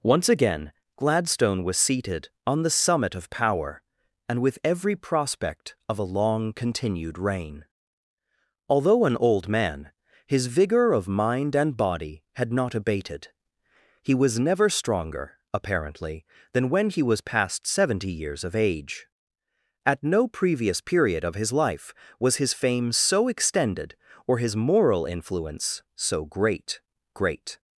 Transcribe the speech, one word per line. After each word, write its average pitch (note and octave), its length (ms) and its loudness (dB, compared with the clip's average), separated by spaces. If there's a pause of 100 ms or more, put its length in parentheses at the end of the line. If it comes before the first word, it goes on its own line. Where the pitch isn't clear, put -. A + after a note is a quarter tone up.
Once C#3+ 240 4
again E2 440 2 (240)
Gladstone C3 680 0
was F2+ 120 -2
seated G#2 520 -2 (180)
on D3 160 0
the D#3+ 80 0
summit B2 460 0
of - 140 -12
power, F2 520 -2 (460)
and A#2+ 120 -2
with C3 220 0
every F3+ 320 0
prospect - 800 -4 (140)
of G#2+ 100 -2
a G2 120 -2
long A2 420 0
continued F#2 640 -4
reign. F2 460 -4 (1040)
Although F3 380 4
an B2 100 4
old A2 320 2
man, E2+ 440 -2 (340)
his B2+ 220 0
vigor G3+ 440 4
of G2 160 0
mind A#2+ 480 0
and C#3+ 220 0
body D#2+ 460 -2 (100)
had A#2+ 180 -4
not B2+ 220 -2
abated. G2+ 540 -4 (760)
He C#3 120 2
was B2+ 260 2
never F#3 280 2
stronger, D#2+ 720 -4 (160)
apparently, D#2+ 720 -4 (260)
than B2+ 160 0
when G3 220 2
he F3 120 -2
was A#2 280 0
past G#2 360 -2
seventy G2 460 0
years D2+ 320 -8
of F2 100 -6
age. F2+ 520 -2 (800)
At C3+ 180 0
no G3+ 240 2
previous C#3 540 0
period A2 420 0
of E2+ 140 -4
his G#2+ 160 -2
life B2+ 420 -2 (240)
was B2+ 180 2
his C3+ 160 -2
fame B2 380 0
so G3+ 380 2
extended G#2 680 -2 (320)
or B2+ 120 2
his A#2 180 0
moral B2 500 4
influence E2+ 800 -6 (100)
so - 300 -4
great - 560 -2 (340)
great. - 460 -4 (180)